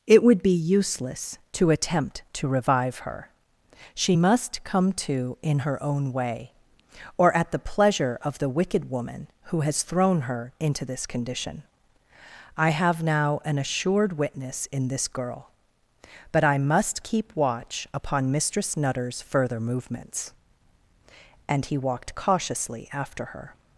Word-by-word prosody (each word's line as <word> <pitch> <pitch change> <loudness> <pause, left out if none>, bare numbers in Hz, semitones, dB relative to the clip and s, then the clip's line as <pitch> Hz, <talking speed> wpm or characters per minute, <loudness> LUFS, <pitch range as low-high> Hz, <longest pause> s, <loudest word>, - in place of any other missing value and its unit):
It 220 0 +10
would 240 -6 +8
be 190 -1 +5
useless 175 -6 0 0.2
to 185 -4 +4
attempt 155 -1 0
to 150 - -3
revive 130 -2 +1
her; - - -11 0.6
she 185 -3 +3
must 195 +9 +3
come 190 -1 +2
to 130 -7 -3
in 150 -3 +1
her 135 -1 -3
own 140 -2 -2
way, 125 -3 -4 0.6
or 175 -2 +6
at 170 0 +2
the - - -2
pleasure 195 - +2
of 145 -2 -4
the 140 -2 -1
wicked 175 +3 -1
woman 130 +3 -7
who 165 -3 -2
has 150 0 +1
thrown 185 -1 +3
her 125 -1 -6
into 145 -3 -1
this 130 -1 -6
condition. 125 0 -6 0.9
I 160 0 +5
have 170 +1 +2
now 150 -2 +2
an 150 -2 0
assured 185 +7 +1
witness 135 -3 -4
in 135 -2 -3
this 135 -1 -1
girl. 125 -2 -8 0.8
But 160 -1 +4
I 145 -2 +5
must 155 +9 +2
keep 220 -1 -3
watch 130 -5 -1
upon 140 -1 -1
Mistress 175 +7 0
Nutter's 130 -4 -2
further 125 -4 0
movements." 120 +1 -5 1.2
And 140 -2 0
he 145 - -2
walked 130 -2 -5
cautiously 125 - -1
after 140 -1 -7
her. - - -15
145 Hz, 145 wpm, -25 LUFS, 130-175 Hz, 1.2 s, It